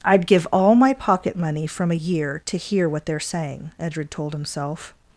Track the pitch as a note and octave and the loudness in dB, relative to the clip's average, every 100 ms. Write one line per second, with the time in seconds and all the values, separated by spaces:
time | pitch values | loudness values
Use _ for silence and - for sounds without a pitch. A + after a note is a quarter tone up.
0 | F#3 G3 F3 F#3 E3+ F#3+ F#3+ A#3 C4 C4+ | 4 2 6 4 4 4 6 6 6 2
1 | - F#3 - F3 E3 D3+ D#3 - F3 E3 | 0 0 0 -4 -4 -2 -6 -2 -2 -2
2 | D#3+ E3+ D3 D3 - F3+ - G3 E3+ D3+ | -2 -2 -2 -6 -8 -8 -2 0 0 -2
3 | - D#3 - F3 D3+ C3+ D#3 - E3 D#3 | -4 -6 -4 -6 -6 -10 -14 -8 -8 -6
4 | D3+ - D3+ D3+ D3 D3+ C#3+ D#3+ - _ | -8 -8 -8 -6 -8 -6 -6 -8 -14 _
5 | _ | _